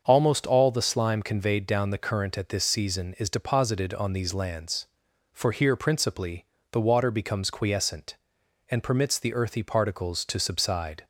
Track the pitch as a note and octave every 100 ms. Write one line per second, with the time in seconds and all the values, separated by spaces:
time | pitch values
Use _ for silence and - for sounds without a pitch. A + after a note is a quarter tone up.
0 | - C3+ D3+ C#3+ - B2+ C3 A#2+ - A#2+
1 | A2+ A2 - G#2+ G2+ G#2 G2 G2+ G2+ G2
2 | - A2 G2 G2+ F#2 G2 - - G2+ F#2
3 | F2+ F#2+ A2 A2+ - C3+ A#2+ G2+ F#2 -
4 | G2+ F#2+ F2+ F#2+ F#2 E2 E2 - - _
5 | _ _ _ - A#2+ - C#3 B2 - D#3
6 | - - F2+ F2 _ _ _ A#2 A2+ A#2+
7 | B2 A2 - G2+ F#2+ - G#2 G2 - D#2
8 | - - _ _ _ _ _ A#2+ - B2+
9 | C#3 - A#2+ A#2+ A#2 A#2 G#2 A2 G#2 -
10 | F2+ F2 - G2 - F2+ - F2+ D#2+ D#2